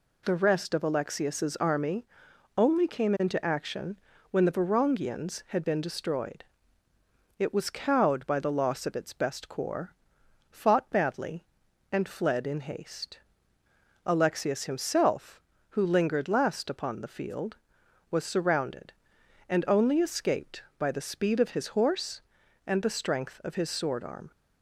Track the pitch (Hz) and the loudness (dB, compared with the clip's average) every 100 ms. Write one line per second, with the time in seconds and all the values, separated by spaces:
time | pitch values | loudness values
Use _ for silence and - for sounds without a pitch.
0 | _ _ - 175 202 185 - 160 156 151 | _ _ -2 2 4 2 0 -2 0 0
1 | 143 - 143 - 156 - 165 147 147 202 | -2 -4 -4 -2 -4 0 0 0 -2 -4
2 | - - - _ _ - 247 330 349 - | -8 -20 -20 _ _ 2 4 4 0 0
3 | 214 196 185 180 175 151 - - 147 208 | 0 2 0 0 0 -2 -4 -8 -8 -10
4 | _ _ _ 190 175 185 180 220 285 240 | _ _ _ 4 4 4 2 2 2 0
5 | 131 117 165 - - 185 165 156 165 - | -2 -4 -8 -8 -4 -2 0 -2 -2 -6
6 | - 139 113 - - _ _ _ _ _ | -4 -2 -4 -10 -20 _ _ _ _ _
7 | _ _ _ _ 196 202 - - - 277 | _ _ _ _ 0 0 -2 -6 0 4
8 | 180 135 131 143 147 143 135 131 147 127 | 4 2 0 -2 0 0 0 0 -4 -6
9 | - - 131 - - - - - 180 _ | -10 -4 -2 -2 -10 -8 -6 -6 -8 _
10 | _ _ _ _ _ - 220 220 - 214 | _ _ _ _ _ 0 4 4 4 0
11 | 143 - - 165 _ _ _ _ _ 196 | 0 -2 -8 -8 _ _ _ _ _ -2
12 | 190 - 165 123 131 147 135 - - - | -2 0 0 2 -2 -6 -6 -10 -12 -16
13 | - - _ _ _ _ _ _ _ _ | -16 -18 _ _ _ _ _ _ _ _
14 | - 170 160 - 156 139 - 135 - 320 | -2 4 4 2 -4 -4 -6 -6 0 4
15 | 277 - - - _ _ _ - 185 180 | 4 2 -10 -20 _ _ _ -2 4 4
16 | 165 151 143 220 262 - - 139 139 113 | 4 0 0 0 0 -2 -8 -6 -6 -6
17 | 120 - 135 110 202 - _ _ _ _ | -10 -10 -8 -6 -8 -10 _ _ _ _
18 | _ 165 - 185 175 156 127 - - _ | _ -4 0 0 2 2 0 -10 -20 _
19 | _ _ _ _ - 180 - 202 233 294 | _ _ _ _ -2 0 4 4 4 4
20 | 339 - - 139 - - - _ 147 135 | 0 -2 -2 -2 -4 -18 -20 _ -4 -4
21 | - - 202 226 233 156 - 208 240 381 | -8 -2 0 2 0 0 -2 0 2 0
22 | - - _ _ _ _ - 190 220 - | -6 -12 _ _ _ _ -4 0 0 -2
23 | - 135 131 - - 185 165 - 160 123 | -2 -2 -4 -8 -8 -4 -4 -2 -2 -2
24 | 67 - 156 _ _ _ | -6 -12 -16 _ _ _